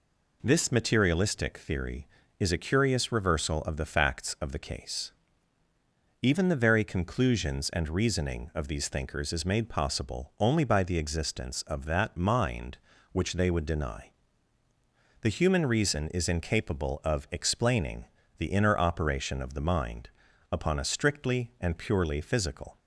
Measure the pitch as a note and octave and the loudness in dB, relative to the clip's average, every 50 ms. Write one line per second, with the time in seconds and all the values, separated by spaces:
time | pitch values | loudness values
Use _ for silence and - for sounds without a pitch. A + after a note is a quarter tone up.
0 | _ _ _ _ _ _ _ _ - G#2+ D3 E3+ - - B2+ A2+ - - B2 A2 | _ _ _ _ _ _ _ _ 2 4 4 4 4 2 2 2 2 4 4 4
1 | G2+ F2 E2 E2 G2+ G#2 - - E2+ C#2+ - - - - D#2+ C2+ B1+ B1 B1 C#2 | 6 4 4 4 2 0 0 -2 -4 -6 -6 -10 -6 -4 -4 -4 -4 -6 -8 -10
2 | C#2+ _ _ _ _ _ _ _ G#2+ E2+ F2 D#2+ - - C3+ C3+ C#3 C3+ C3 A#2+ | -12 _ _ _ _ _ _ _ 0 0 0 -2 0 2 2 4 4 4 2 0
3 | - - B2 A2 F#2+ F#2 E2 D#2+ - - D#2+ D#2 - - D#2+ D2 D2+ - - - | 0 -2 -2 0 2 2 2 2 2 -2 -2 -2 -2 -4 -4 -4 -6 -2 0 2
4 | C#2+ C#2 - - - - - _ - C#2+ C2 C#2 - - B1 - - - - - | 2 2 0 -4 -10 -10 -8 _ -8 -6 -6 -8 -8 -10 -12 -12 -10 -10 -8 -8
5 | - - _ _ _ _ _ _ _ _ _ _ _ _ _ _ _ _ _ _ | -8 -10 _ _ _ _ _ _ _ _ _ _ _ _ _ _ _ _ _ _
6 | _ _ _ _ - B2 C#3+ F#3+ F#3 F3+ E3+ B2+ A#2 A2+ A2 A2 G#2 - - F#2+ | _ _ _ _ 2 4 4 4 4 2 4 4 6 6 6 6 4 2 0 -2
7 | E2+ - - - B2+ B2+ A#2+ G2 - D2+ C2+ C#2 C2+ - - E2 E2 D2+ D#2+ F#2+ | -2 -2 0 2 2 4 4 2 0 -2 -2 -2 -4 -2 -2 -2 -2 0 0 0
8 | A2+ A#2 F2+ E2+ D2+ C2+ B1+ A#1 B1 - - E2 D2+ C#2+ D#2 C#2+ - - - C#2 | 0 2 0 0 -2 -4 -4 -6 -10 -8 -6 -6 -4 -4 -4 -4 -4 -4 -4 -6
9 | C2 - - C#2+ C#2+ - E2+ D#2+ - F#2 G2 A2+ A2+ - - - D2 D2 - - | -6 -4 -6 -6 -4 -4 -4 -4 -2 0 0 0 -2 -2 -4 -2 -2 -2 -2 -4
10 | - C2 B1 B1 C#2+ - _ _ G2+ A#2 D3 E3+ D3 A2+ A2 G2 F#2 F2+ F2+ E2 | -6 -6 -8 -10 -10 -12 _ _ 2 4 4 2 2 4 4 2 4 2 0 -2
11 | D#2+ D2+ D2 D#2+ D#2 - - - B1 B1+ B1+ - - - D#2 C#2 C2 D#2 D#2+ F#2 | -2 -2 -2 -2 -2 -4 -6 -6 -10 -8 -8 -8 -6 -6 -6 -6 -2 -2 0 0
12 | A2 - - D#2+ F2 G2 A#2 B2+ G#2 C2+ A#1 A#1 A#1+ B1+ - - _ _ _ _ | 0 -2 -2 -2 0 2 2 2 0 -2 -4 -8 -10 -12 -14 -16 _ _ _ _
13 | _ _ - F#2 F2 - - F2 F2+ F2+ E2+ E2+ D2+ D2+ D#2+ D#2 C#2+ A#1+ G#1 G1+ | _ _ -2 -2 -2 0 0 0 2 2 2 0 0 -2 -2 -2 -2 -4 -6 -10
14 | - - _ _ _ _ _ _ _ _ _ _ _ _ _ _ _ _ _ _ | -16 -20 _ _ _ _ _ _ _ _ _ _ _ _ _ _ _ _ _ _
15 | _ _ _ _ - A2 - - F3 F#3 F#3+ F3+ D#3+ B2+ A#2 A2 G#2 F#2 - D2 | _ _ _ _ -2 -2 2 4 4 4 4 4 4 4 4 4 2 2 0 -2
16 | D2+ D#2 - F2+ E2+ - E2+ E2 - - - A2 - - F2 C#2 C#2+ C2+ C#2 D2+ | -2 -2 -2 -2 0 2 0 0 0 2 0 0 0 -2 -6 -4 -2 -4 -4 -2
17 | - D#2+ D#2 C#2+ - _ F2 E2+ - - - - A#2 A#2+ B2+ A2+ D2+ B1 A1+ A#1 | -2 -2 -2 -2 -2 _ -10 -4 -4 -4 -2 2 2 2 2 2 0 -2 -6 -10
18 | A#1 _ _ _ _ _ _ _ E2+ - - G2+ G#2+ G#2 G#2 - F2 E2+ - - | -14 _ _ _ _ _ _ _ -4 0 2 4 4 4 4 4 2 0 0 0
19 | E2 D2+ C#2 C#2 - - - C2+ C2 B1+ C2+ C#2 C#2+ E2+ F2+ D#2+ B1+ A#1 A1+ A1+ | 0 0 0 -2 -4 -6 -6 -6 -6 -6 -6 -4 0 0 0 0 0 -4 -8 -12
20 | - - _ _ _ _ _ _ _ _ - - - D#2+ D2+ C#2+ C2+ - - - | -14 -18 _ _ _ _ _ _ _ _ -6 -2 -2 -2 -2 -2 -2 -4 -2 2
21 | - D3 C#3+ - - C3 B2 B2+ A#2+ - _ _ F2+ F2 E2 - - - A2 F#2+ | 0 0 0 0 -4 -2 -2 -2 -4 -6 _ _ -4 -2 -2 -4 -2 0 2 2
22 | F2 D#2 D2 D2 - - C3 B2 F#2 E2 C2+ - - - - _ _ | 2 0 -2 -4 -2 -2 -2 0 0 -2 -6 -8 -14 -16 -16 _ _